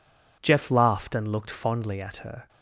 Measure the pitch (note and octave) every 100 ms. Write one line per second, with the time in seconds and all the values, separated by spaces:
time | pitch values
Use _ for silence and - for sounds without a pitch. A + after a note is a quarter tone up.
0 | _ _ _ _ - C#3+ - B2 A#2+ G2
1 | - B2 G#2+ G#2+ - - A2+ A#2 G#2+ G2
2 | F#2+ - A2+ B2+ - _